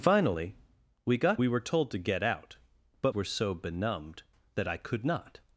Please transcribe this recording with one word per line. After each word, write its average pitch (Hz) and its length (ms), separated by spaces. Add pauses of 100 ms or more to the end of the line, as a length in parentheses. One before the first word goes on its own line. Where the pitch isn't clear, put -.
Finally 107 540 (500)
we 123 100
got 160 280
we 127 80
were 120 140
told 156 320
to 101 60
get 92 260
out, 104 320 (440)
but 135 140
were 101 80
so 98 320
benumbed 85 680 (320)
that 98 100
I 85 100
could 113 280
not. - 340 (180)